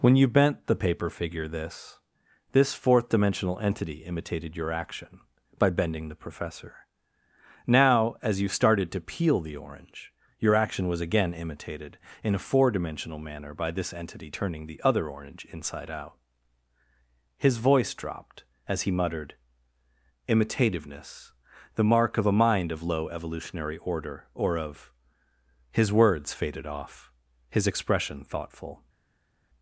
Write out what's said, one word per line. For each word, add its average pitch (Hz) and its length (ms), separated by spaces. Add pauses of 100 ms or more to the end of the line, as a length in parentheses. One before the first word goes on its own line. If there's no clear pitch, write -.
"When 123 140
you 135 120
bent 143 380
the 113 100
paper 87 360
figure 82 360
this 80 520 (540)
this 135 200
fourth 123 360
dimensional 101 500
entity 85 440
imitated 82 540
your 80 140
action 82 480 (400)
by 101 100
bending 82 400
the 78 60
Professor. - 720 (800)
Now, 120 560
as 101 180
you 101 60
started 101 440
to 90 100
peel 147 400
the 78 140
orange, 73 560 (280)
your 107 160
action 104 320
was 87 140
again 85 340
imitated 78 640 (240)
in 104 100
a 98 60
four 135 320
dimensional 82 480
manner 76 340
by 82 160
this 87 240
entity 82 380
turning 78 380
the 80 180
other 101 240
orange 71 420
inside 78 380
out." 76 280 (1160)
His 127 220
voice 127 360
dropped, - 520 (240)
as 98 140
he 98 80
muttered, 80 440 (960)
"Imitativeness 101 1040 (420)
the 107 80
mark 117 340
of 104 80
a 104 140
mind 101 320
of 80 120
low 80 260
evolutionary 82 680
order, 76 540
or 90 240
of..." 76 360 (760)
his 107 200
words 104 400
faded 76 380
off, - 440 (380)
his 104 160
expression 92 580
thoughtful. - 600 (760)